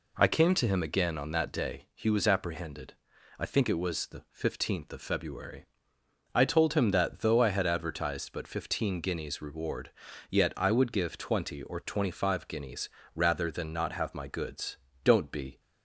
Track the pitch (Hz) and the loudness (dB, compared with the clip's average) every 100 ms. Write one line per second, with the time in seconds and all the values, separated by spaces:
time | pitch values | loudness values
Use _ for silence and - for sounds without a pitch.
0 | _ - 98 - 170 185 113 95 80 95 | _ 2 2 6 4 4 2 2 2 0
1 | 87 78 73 82 71 - 71 67 _ _ | 0 -2 -2 -2 -2 -2 -4 -6 _ _
2 | 110 107 104 98 85 80 82 73 69 _ | 0 2 4 2 0 -6 -8 -10 -14 _
3 | _ _ - - - 139 123 85 87 80 | _ _ -20 -8 0 2 2 2 0 -2
4 | - 71 _ - - - - 92 73 76 | -8 -12 _ -4 -4 -2 -2 -2 -4 -10
5 | - 82 78 65 - 67 - _ _ _ | -4 -4 -4 -8 -10 -14 -18 _ _ _
6 | _ _ _ - 131 160 160 156 113 92 | _ _ _ 2 4 6 4 4 4 4
7 | 76 - 110 117 113 95 87 85 82 - | 0 0 2 4 4 2 0 0 -2 -4
8 | 78 69 - - - 104 - - 107 90 | -4 -4 -8 -10 -6 -8 -6 -2 -2 -2
9 | 90 85 76 - 73 78 80 65 - _ | -2 -4 -6 -8 -8 -4 -4 -4 -8 _
10 | - - - 98 87 - 95 117 127 104 | -18 -18 0 2 2 2 2 4 4 2
11 | 85 - - - 80 73 - 87 - 104 | -2 -4 0 0 0 -8 -6 -8 -4 -2
12 | 98 - 98 92 - 76 67 - - - | -2 0 0 0 -4 -8 -6 -10 -12 -14
13 | - 78 85 80 85 78 80 80 82 87 | -14 2 2 2 -2 -2 -4 -4 -4 -2
14 | 80 76 69 - 76 - - - _ _ | -4 -4 -6 -4 -6 -6 -10 -12 _ _
15 | - 110 73 76 67 - _ _ | 4 4 4 -6 -8 -12 _ _